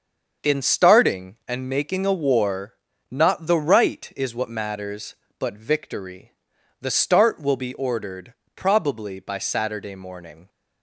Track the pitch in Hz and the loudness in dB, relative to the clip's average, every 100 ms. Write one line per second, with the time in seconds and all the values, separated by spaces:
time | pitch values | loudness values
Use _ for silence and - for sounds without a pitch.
0 | _ _ _ _ 147 139 - - 180 226 | _ _ _ _ 0 0 0 4 8 8
1 | 180 95 92 110 - 123 131 131 147 185 | 6 -2 -8 -16 -8 -6 -2 -4 -2 -2
2 | 190 190 143 123 101 95 101 _ _ _ | -2 0 2 2 2 -2 -6 _ _ _
3 | _ 135 165 185 160 170 151 208 208 104 | _ 2 2 2 2 2 4 4 4 -2
4 | - - 127 117 123 113 107 104 101 104 | -14 -6 -4 -4 -4 -4 -4 -4 -6 -8
5 | - - _ _ 127 104 113 151 - 110 | -12 -18 _ _ -6 -6 -2 -2 -2 -8
6 | 92 92 113 _ _ _ _ _ 127 - | -8 -14 -20 _ _ _ _ _ -4 -4
7 | - 180 226 - 143 131 123 135 131 117 | 2 4 4 0 -2 -2 -4 -6 -4 -4
8 | 98 92 90 _ _ - 185 214 151 113 | -6 -10 -14 _ _ -4 2 2 2 -4
9 | 104 95 - 98 - 113 107 107 101 95 | -8 -8 -6 -6 -4 -2 -2 -4 -8 -10
10 | 92 90 85 78 92 _ _ _ | -10 -12 -14 -18 -20 _ _ _